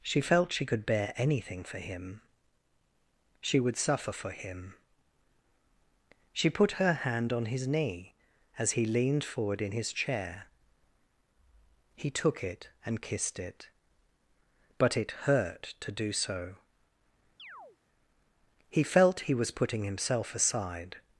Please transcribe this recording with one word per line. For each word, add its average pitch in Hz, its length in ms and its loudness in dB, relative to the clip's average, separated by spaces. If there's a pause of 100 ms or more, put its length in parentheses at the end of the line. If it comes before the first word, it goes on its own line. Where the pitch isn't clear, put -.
She - 200 2
felt 175 300 4
she - 140 -2
could 110 200 -2
bear 104 320 0
anything 123 480 0
for - 140 -10
him; 92 420 -10 (1200)
she - 180 2
would 123 160 2
suffer - 380 -2
for - 180 -8
him. 92 440 -12 (1600)
She - 180 2
put 196 300 4
her 185 140 4
hand 117 400 0
on 117 140 0
his 127 200 -2
knee 120 480 -2 (420)
as 110 140 0
he 117 140 2
leaned 127 400 2
forward 104 360 -2
in 104 120 -2
his 113 180 -4
chair. 95 540 -4 (1500)
He 147 140 -4
took - 340 0
it - 260 -8 (160)
and 113 160 -2
kissed - 380 -4
it; 90 300 -12 (1080)
but 127 200 4
it - 280 -4
hurt 120 540 0
to - 120 -8
do 104 220 -4
so. 92 440 -4 (2000)
He 156 140 2
felt 185 460 6
he 143 60 2
was 120 180 0
putting 113 320 0
himself 101 500 -2
aside. 90 600 -2 (220)